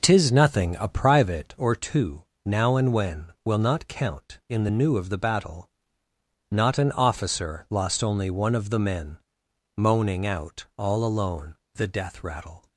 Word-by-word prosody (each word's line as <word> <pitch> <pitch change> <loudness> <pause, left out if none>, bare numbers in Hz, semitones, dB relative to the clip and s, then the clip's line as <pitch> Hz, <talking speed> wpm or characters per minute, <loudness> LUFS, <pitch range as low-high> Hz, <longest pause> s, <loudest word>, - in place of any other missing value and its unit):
'Tis 175 -7 +8
nothing 125 - +4
a - - -3
private 130 - +3
or - - +2
two, 75 +3 -3 0.2
now 110 +5 +2
and 130 -1 +3
when, 90 -7 -3
Will 110 -2 +1
not 125 +9 0
count - - -7
in 110 -2 -1
the 105 - 0
new 140 +8 +2
of 95 -2 -4
the 105 - -3
battle; 100 -5 -4 0.8
Not 110 +6 +2
an 140 -1 +3
officer 90 -9 0
lost 95 +1 -1
only 100 -3 -1
one 105 +5 0
of 105 -3 -2
the 115 - 0
men, 85 -6 -3 0.6
Moaning 105 -3 +1
out, 85 -5 -6
all 100 +3 -1
alone, 90 -8 -3 0.2
the - - -2
death 95 -3 -7
rattle." 85 0 -11
100 Hz, 160 wpm, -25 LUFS, 90-115 Hz, 0.8 s, Tis